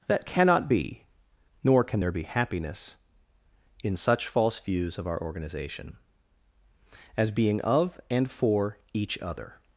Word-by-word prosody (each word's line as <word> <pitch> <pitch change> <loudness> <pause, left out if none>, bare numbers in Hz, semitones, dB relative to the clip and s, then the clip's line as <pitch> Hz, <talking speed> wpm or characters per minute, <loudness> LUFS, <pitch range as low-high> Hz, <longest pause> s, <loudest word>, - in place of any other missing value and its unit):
That - - +1
cannot 180 -1 +5
be, - - 0 0.6
nor 130 -2 +7
can 115 -4 -2
there 90 -2 0
be 85 -3 -4
happiness 90 -11 -3 0.9
in 100 -3 -1
such 120 +6 +2
false 115 -1 +2
views 90 -3 -3
of - - -7
our 85 -2 -3
organization 80 -1 -8 1.2
as 110 0 +2
being 105 -1 +2
of 170 +5 +2
and 130 +1 +1
for 105 -5 +1 0.2
each 105 -2 -2
other. - - -10
105 Hz, 135 wpm, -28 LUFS, 90-125 Hz, 1.2 s, nor